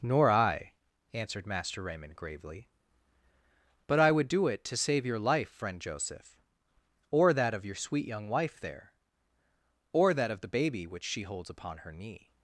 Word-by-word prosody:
"Nor 135 +2 +5
I," 115 +1 +3 0.4
answered 110 -3 -6
Master 95 -1 -5
Raymond 80 -3 -10
gravely. 75 -4 -13 1.2
"But 145 +2 +3
I 155 0 +9
would 150 -4 +2
do 185 +2 +3
it - - -3
to 125 - -5
save 140 +1 +2
your 115 -3 -2
life, 140 +7 +1
friend 95 -7 -8
Joseph, - - -8 0.7
or 170 +3 +7
that 120 -5 +1
of 105 -1 -7
your 100 0 -9
sweet 145 +9 -3
young 105 -3 -9
wife 155 +4 -2
there - - -12 1.0
or 180 +4 +5
that 115 - 0
of 110 -3 -6
the - - -10
baby 120 - -1
which 85 +1 -13
she 110 - -4
holds 95 -4 -11
upon - - -12
her 80 - -15
knee." 100 +5 -15
110 Hz, 175 wpm, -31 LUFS, 95-145 Hz, 1.2 s, I